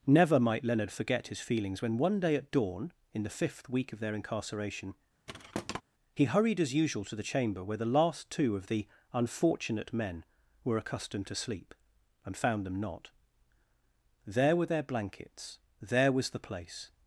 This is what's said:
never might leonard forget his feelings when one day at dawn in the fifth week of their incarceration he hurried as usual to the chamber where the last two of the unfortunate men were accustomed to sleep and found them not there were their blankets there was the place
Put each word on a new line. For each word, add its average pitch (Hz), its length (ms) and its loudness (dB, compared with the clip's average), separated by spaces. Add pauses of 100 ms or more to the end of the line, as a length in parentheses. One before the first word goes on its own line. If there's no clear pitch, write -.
never 156 320 8
might 117 260 4
leonard 110 260 2
forget 117 360 -2
his - 140 -8
feelings 101 420 -2
when 113 160 0
one 190 220 2
day 165 160 2
at - 160 -4
dawn 107 420 0 (200)
in 107 100 -2
the 101 60 -4
fifth - 400 -4
week 127 220 0
of 107 80 -10
their 107 160 -4
incarceration 104 760 -6 (1200)
he 143 100 4
hurried 196 340 2
as 135 160 0
usual 143 300 2
to - 100 -8
the 104 80 -8
chamber 104 400 -2
where 107 140 -4
the 110 80 -4
last 151 440 2
two 120 280 0
of 95 100 -8
the 107 200 -2 (260)
unfortunate 120 800 0
men 95 320 -4 (400)
were 113 120 2
accustomed 104 500 -6
to 104 80 -10
sleep - 380 -8 (520)
and 95 120 -8
found 107 300 0
them 92 140 -4
not 101 300 -8 (1160)
there 131 300 4
were 170 100 2
their 156 160 0
blankets - 760 -8 (220)
there 123 320 4
was 127 180 0
the 123 80 -8
place - 540 -12 (140)